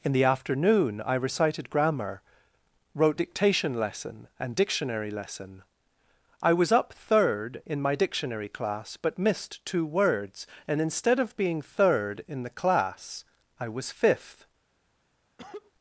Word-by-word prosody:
In 150 - 0
the 130 0 +4
afternoon 135 - +3
I 130 - 0
recited 140 +5 0
grammar, 140 -11 0 0.7
wrote 155 +1 +3
dictation 170 - +1
lesson 105 - -6
and 120 -2 -6
Dictionary 115 - 0
lesson. 95 -2 -10 0.8
I - - +5
was 175 +3 +3
up 235 - +4
third 125 - +1
in 150 -2 -4
my 140 0 +1
Dictionary 115 - -2
class 105 +1 -6
but 160 +1 -2
missed 205 0 -1
two 175 -3 -1
words, 150 - 0 0.2
and 150 +1 0
instead 160 +11 +2
of 250 -4 -2
being 175 -7 -1
third 105 - +1
in 135 -4 -7
the 125 - -8
class, 145 - -1 0.4
I 120 - -5
was 130 +4 -6
fifth. - - 0
140 Hz, 135 wpm, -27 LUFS, 110-175 Hz, 0.8 s, I